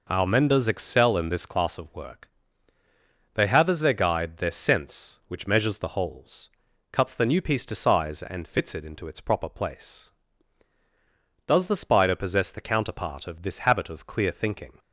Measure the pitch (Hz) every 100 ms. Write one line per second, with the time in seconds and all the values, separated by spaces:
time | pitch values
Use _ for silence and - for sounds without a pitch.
0 | _ 92 92 117 143 135 113 104 - 123
1 | 120 95 82 87 - 92 85 - 80 -
2 | 67 - - _ _ _ _ _ _ _
3 | _ _ _ - 101 131 165 165 151 110
4 | 90 82 82 82 85 - - 107 71 -
5 | - - _ 90 - 107 107 101 - -
6 | 87 65 - - - _ _ _ _ -
7 | 131 - 117 175 - 135 - 107 - 95
8 | 78 76 - 90 82 - - 87 78 78
9 | 80 - - 110 80 - 90 - - -
10 | - _ _ _ _ _ _ _ _ _
11 | _ _ _ _ - 165 180 202 - 107
12 | 95 92 95 98 95 - - 110 110 -
13 | 85 69 - 82 90 - - 107 82 80
14 | - - 95 - 110 101 67 _ _